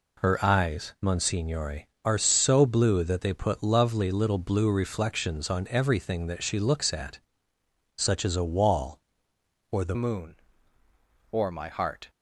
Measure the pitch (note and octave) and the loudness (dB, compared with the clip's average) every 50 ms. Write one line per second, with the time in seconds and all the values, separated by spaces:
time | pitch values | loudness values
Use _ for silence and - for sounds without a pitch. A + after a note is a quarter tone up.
0 | _ _ _ - - F#2 F#2 - - G2 G2+ G2 F2+ E2 D2+ - - - - _ | _ _ _ 0 2 2 2 2 4 4 4 4 2 0 -4 -6 -10 -12 -10 _
1 | - G2 F#2 F2 - - - F2+ D#2+ D#2+ D#2+ D#2+ D2+ D2 D2 D2 - _ _ _ | 0 0 0 0 0 -2 -2 -2 -4 -4 -4 -4 -4 -6 -8 -10 -12 _ _ _
2 | _ A2 A2 G#2 - - - - - - C3 C3+ D3 B2 A2+ A#2 A#2+ A#2 G2+ F2+ | _ -2 0 2 2 2 2 2 4 4 6 6 6 4 4 2 4 4 4 2
3 | E2+ E2 F#2 F2+ - G2+ F#2 - - A2 G2 - - G#2+ A2 A#2 A#2+ A#2 A2+ G#2+ | 2 0 -2 -2 -2 -4 -4 -2 -2 -4 -4 -2 0 2 4 4 4 4 2 0
4 | G2 F#2 F#2+ G2+ A2 G#2+ G2+ F#2+ F2+ - G2 G#2 A2 G#2+ G2+ F#2+ F#2 - - - | 0 0 0 0 0 0 0 -2 0 0 2 2 2 2 2 0 -2 -2 -2 -4
5 | A2 G2 - - - F#2 D#2+ D2+ D#2 - F#2 F#2 F#2+ - A#2 B2 C3+ C#3 B2+ F#2 | -4 -2 -2 -4 -4 -4 -4 -6 -4 -4 -4 -4 -4 -2 -2 0 2 2 0 0
6 | - - F#2+ F2 E2+ E2 E2+ - - - - G#2 G2+ A#2+ D3+ D3 - - - D2+ | 0 -4 -4 -4 -4 -6 -6 -6 -6 -4 -2 0 0 0 0 0 -2 -4 -4 -4
7 | C#2 C#2 - - _ _ _ _ _ _ _ _ _ _ _ _ _ _ _ - | -8 -10 -14 -18 _ _ _ _ _ _ _ _ _ _ _ _ _ _ _ -4
8 | - - G2 - - G2 E2+ F2+ F2 E2 E2 F#2 G#2 G#2+ F#2 D2+ C2 C2 - _ | 0 0 0 0 0 -2 0 0 -2 0 0 2 4 4 2 2 -2 -8 -12 _
9 | _ _ _ _ _ _ _ _ _ _ _ _ _ _ - G2 F#2 F2+ F#2+ A#2+ | _ _ _ _ _ _ _ _ _ _ _ _ _ _ -4 -4 -2 -2 -2 -2
10 | A#2+ A#2+ A2+ F#2+ E2 D#2 D#2 _ _ _ _ _ _ _ _ _ _ _ _ _ | -2 -2 -4 -6 -8 -14 -20 _ _ _ _ _ _ _ _ _ _ _ _ _
11 | _ _ _ _ _ _ - A2+ G#2+ F#2 F2 D#2 D2+ E2 - - F2+ D#2+ - - | _ _ _ _ _ _ -2 -2 0 0 -2 -6 -10 -8 -4 -2 -2 -2 -2 -8
12 | - - _ _ | -18 -20 _ _